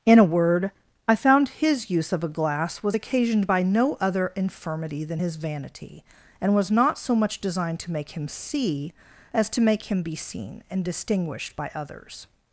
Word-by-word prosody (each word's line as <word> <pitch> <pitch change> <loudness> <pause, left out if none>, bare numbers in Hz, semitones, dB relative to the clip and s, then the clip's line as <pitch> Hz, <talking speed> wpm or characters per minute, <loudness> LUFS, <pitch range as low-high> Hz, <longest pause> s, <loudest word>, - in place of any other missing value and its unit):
In 230 0 +11
a 225 - +12
word, 175 +2 +3 0.4
I 225 - +7
found 270 +3 +6
his 295 -8 0
use 165 -3 -1
of 175 -3 -1
a 170 - -2
glass 155 +1 -2
was 210 +1 0
occasioned 225 -3 +1
by 185 -2 +3
no 225 +10 +2
other 190 -1 0
infirmity 160 -5 -5
than 165 +1 -6
his 170 -2 -3
vanity, 155 -3 -9 0.4
and 195 +2 +3
was 205 0 +2
not 235 +3 +4
so 245 - -1
much 215 -2 +1
designed 175 -4 -3
to 175 - -7
make 150 -2 -5
him 150 -4 -7
see, 165 - -4 0.4
as 220 -2 +1
to 240 - 0
make 220 -2 +3
him 195 -4 -2
be 165 -2 -7
seen - - -10
and 190 0 -3
distinguished 180 -2 -3
by 150 -1 -6
others. 150 -2 -11
185 Hz, 185 wpm, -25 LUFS, 160-220 Hz, 0.4 s, a